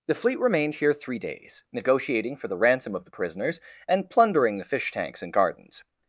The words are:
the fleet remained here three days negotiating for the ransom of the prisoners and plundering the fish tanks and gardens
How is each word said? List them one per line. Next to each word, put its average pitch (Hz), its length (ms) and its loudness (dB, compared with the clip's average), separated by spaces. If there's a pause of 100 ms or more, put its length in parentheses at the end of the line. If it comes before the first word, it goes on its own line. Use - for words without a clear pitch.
the 160 80 2
fleet 254 240 0
remained 156 360 2
here 147 180 2
three 127 260 -6
days - 520 -12
negotiating 127 640 0
for 120 120 -10
the 95 100 -4
ransom 120 380 2
of 90 100 -6
the - 60 -20
prisoners 95 480 -4 (280)
and 190 220 0
plundering 156 480 4
the 95 60 -8
fish - 300 -6
tanks 85 300 -6
and 87 100 -10
gardens - 520 0 (240)